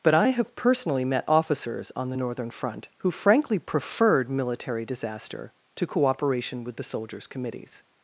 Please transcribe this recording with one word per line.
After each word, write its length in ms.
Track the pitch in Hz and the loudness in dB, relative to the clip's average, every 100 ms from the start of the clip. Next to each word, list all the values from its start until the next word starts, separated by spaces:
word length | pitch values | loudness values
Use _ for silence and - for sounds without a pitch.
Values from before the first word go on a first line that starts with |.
But 100 | 160 | 6
I 140 | 151 247 | 6 4
have 260 | 247 - | 2 -2
personally 500 | - 240 254 170 135 | 0 2 2 2 0
met 200 | 127 131 - | 2 0 4
officers 640 | 156 156 151 117 113 - | 2 4 -2 -2 -8 -8
on 140 | - 127 | -6 -4
the 80 | 127 | -2
Northern 340 | 123 120 117 | -4 -4 -6
Front 380 | - 127 110 - _ | -4 -6 -6 -14 _
who 120 | 185 | -4
frankly 480 | - 202 254 294 202 | 2 4 4 4 -2
preferred 720 | - 147 - - 226 147 123 | 0 -2 -2 2 4 4 2
military 560 | 135 123 120 - 117 113 | -2 -2 -4 -4 -4 -4
disaster 680 | 127 110 107 - 110 113 _ _ - | -6 -6 -8 -10 -10 -12 _ _ -6
to 100 | 175 | -2
cooperation 760 | 180 139 131 143 127 - 127 | 2 2 2 0 0 -2 -8
with 140 | 120 113 | -8 -10
the 60 | |
Soldiers' 420 | 135 113 110 101 - | -6 -6 -6 -10 -10
Committees. 560 | 131 123 113 - - _ _ | -6 -6 -8 -14 -20 _ _